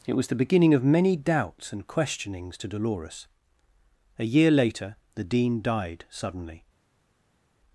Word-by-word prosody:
It - - -2
was 130 - -1
the - - -3
beginning 160 +5 +5
of 135 -4 +3
many 170 +7 +4
doubts 155 -1 -3
and 105 -2 -10
questionings 100 - -5
to 110 - -9
Dolores. 105 -5 -7 0.9
A 115 - -6
year 155 +8 +5
later, 115 -8 +1 0.2
the 105 - -7
Dean 120 -2 0
died 100 -8 -4
suddenly. 85 -2 -10
115 Hz, 140 wpm, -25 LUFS, 100-145 Hz, 0.9 s, beginning